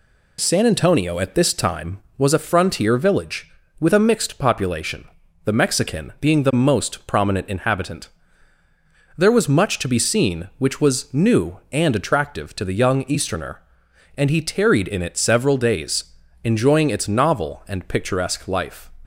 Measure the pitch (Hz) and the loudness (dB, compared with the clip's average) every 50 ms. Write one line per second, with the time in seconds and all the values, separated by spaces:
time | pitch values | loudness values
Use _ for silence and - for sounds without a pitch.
0 | _ _ _ _ _ _ _ - - - 165 185 233 240 196 - - 175 196 127 | _ _ _ _ _ _ _ -6 -2 0 2 4 4 4 2 4 4 2 2 2
1 | 87 85 85 87 95 - - 170 170 - - - - 95 82 78 78 85 98 - | 0 -2 -4 -4 -4 -2 0 0 0 0 0 -2 -2 -4 -4 -4 -8 -10 -10 -12
2 | _ _ _ - 135 139 156 143 - - - 170 180 190 180 - 110 107 120 123 | _ _ _ 0 2 2 2 0 0 2 2 2 2 2 0 0 0 0 2 2
3 | 151 196 190 113 82 80 - - - _ - _ _ _ _ - 147 165 208 208 | 2 2 0 0 -2 -6 -12 -14 -14 _ -20 _ _ _ _ -2 0 2 4 4
4 | 214 226 220 - - - - _ 147 123 - - 98 90 85 80 80 - - 62 | 4 2 0 -2 -4 -10 -8 _ 0 0 0 0 -2 -4 -4 -4 -6 -8 -10 -12
5 | - - _ _ _ _ _ _ _ - 104 120 170 202 - - 123 - - 80 | -16 -20 _ _ _ _ _ _ _ 0 2 2 0 0 0 -2 -2 -4 -4 -10
6 | 76 - - - - 151 160 151 131 139 123 120 127 143 143 104 - - - - | -10 -12 -10 -2 0 2 2 4 2 2 2 4 4 4 2 2 0 -4 -10 -12
7 | - - - 107 101 101 98 92 87 - 101 90 - 117 107 92 92 - 85 80 | -8 -2 0 0 2 2 0 0 -2 -4 -8 -4 -2 -2 -2 -2 -4 -10 -10 -14
8 | - - _ _ _ _ _ _ _ _ _ _ _ _ _ _ _ _ _ _ | -14 -20 _ _ _ _ _ _ _ _ _ _ _ _ _ _ _ _ _ _
9 | _ _ - - 170 208 240 240 165 - 139 160 202 220 - - - 131 127 117 | _ _ -4 2 2 4 4 4 2 4 2 2 2 2 -2 -6 -2 -2 0 0
10 | - - - 220 165 101 85 80 85 - - - 131 135 - - 151 143 131 131 | 0 0 0 0 0 0 0 -4 -10 -14 -6 -2 -2 -2 0 2 2 2 2 0
11 | - _ - 139 180 240 240 123 85 82 90 - _ _ - 147 170 156 113 101 | -8 _ -2 2 2 4 4 2 2 -2 -8 -14 _ _ -2 0 0 0 0 -2
12 | - - 151 143 147 - - 80 73 76 - - 104 92 92 104 123 127 131 135 | -2 0 0 0 0 -4 -8 -12 -12 -12 -10 -8 -6 -4 0 2 2 2 2 0
13 | 131 - 143 135 - - 104 82 73 65 - - _ _ _ _ _ _ _ _ | -2 -2 -4 -4 -2 -4 -6 -8 -8 -10 -14 -16 _ _ _ _ _ _ _ _
14 | _ _ - - 143 135 156 165 151 - - - 202 233 196 110 92 - 104 90 | _ _ -4 -2 0 0 0 0 -2 -4 -2 0 2 4 4 2 0 -2 -4 -4
15 | 87 87 - - - - 110 120 127 143 139 135 120 117 110 82 71 62 - - | -4 -4 -4 -4 0 2 2 2 4 2 0 2 2 0 0 -2 -4 -6 -6 -6
16 | - - - - - _ _ _ - 117 113 110 117 139 147 156 156 143 104 104 | -6 -10 -20 -20 -20 _ _ _ -2 -2 0 2 4 4 4 4 2 0 0 -2
17 | - 107 101 120 139 160 156 104 80 71 69 - - - 95 92 - - - 113 | -2 -2 0 2 2 2 2 0 -2 -6 -8 -14 -10 -8 -8 -8 -6 -4 -4 -4
18 | - - 101 90 90 85 - - - - 92 92 82 67 - - - - - - | -4 -2 -4 -2 -2 -4 -6 -8 -6 -4 -4 -4 -4 -6 -12 -18 -20 -20 -20 -20
19 | - | -20